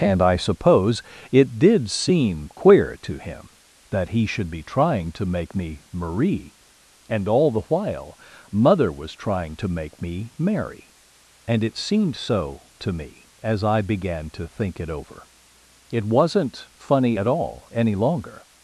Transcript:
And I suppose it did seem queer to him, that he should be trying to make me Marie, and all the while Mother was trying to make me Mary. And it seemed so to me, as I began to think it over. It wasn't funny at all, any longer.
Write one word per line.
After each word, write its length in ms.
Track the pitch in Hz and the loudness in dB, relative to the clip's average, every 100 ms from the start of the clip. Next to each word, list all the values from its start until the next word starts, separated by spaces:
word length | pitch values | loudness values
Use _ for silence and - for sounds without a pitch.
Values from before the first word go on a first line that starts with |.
And 180 | 104 92 | 2 4
I 160 | 92 | 4
suppose 680 | 90 - 95 170 135 95 117 - - - | 4 0 2 4 6 4 -2 -8 -20 2
it 280 | 131 131 113 | 4 4 4
did 300 | 160 220 107 | 4 4 0
seem 560 | - - 180 117 80 73 | -4 0 2 2 -2 -8
queer 480 | - 95 110 65 55 | 2 8 8 6 -6
to 160 | - - | -10 -10
him, 300 | - - - _ _ _ _ | -10 -12 -16 _ _ _ _
that 180 | 101 87 | -4 -2
he 160 | 113 | 0
should 240 | 107 - 87 | -2 -2 -6
be 140 | 82 | -8
trying 480 | 78 127 160 120 82 | -6 0 2 0 -4
to 160 | - 92 | -4 -4
make 280 | 90 82 | -2 -4
me 300 | 98 85 76 - | -6 -6 -10 -10
Marie, 640 | 90 85 87 180 143 80 _ _ _ _ _ - | -8 -4 0 0 -2 -8 _ _ _ _ _ -6
and 180 | 110 98 | -4 0
all 240 | 117 156 | 2 2
the 160 | 110 - | 0 -2
while 500 | 165 143 73 73 - - - - | -4 -2 -8 -10 -20 -20 -20 -6
Mother 440 | 101 131 190 107 | 2 4 4 2
was 200 | 71 78 | -2 -12
trying 440 | - 110 95 80 78 | -8 -4 -4 -4 -6
to 100 | 98 | -4
make 340 | 85 78 - | -4 -6 -8
me 300 | 87 87 113 - | -8 -8 -10 -4
Mary. 580 | 175 196 78 - - _ _ _ _ _ | -2 -2 -4 -10 -20 _ _ _ _ _
And 200 | - 117 | -2 0
it 100 | 110 | 0
seemed 400 | - - 214 190 | -4 -2 0 0
so 520 | - - 107 73 67 - _ | -2 -2 -2 -2 -10 -20 _
to 140 | 101 | -6
me, 340 | 85 73 - _ _ | -6 -8 -16 _ _
as 180 | 113 110 | -4 0
I 200 | 107 110 | 2 0
began 480 | 98 104 90 82 78 | 0 -2 -2 -6 -8
to 160 | - 82 | -10 -12
think 320 | - 101 - | -6 -6 -4
it 100 | 80 | -8
over. 380 | 76 - - - _ _ _ _ _ _ | -8 -10 -18 -20 _ _ _ _ _ _
It 120 | 117 | -4
wasn't 640 | 104 117 165 208 139 - - _ | 2 2 4 2 0 -6 -20 _
funny 420 | - 139 123 107 | 0 2 4 2
at 120 | 104 | 0
all, 400 | 147 78 58 - | 0 -4 -10 -8
any 240 | 120 117 | 0 0
longer. 500 | 98 120 170 - 110 - _ | 2 0 0 -6 -18 -20 _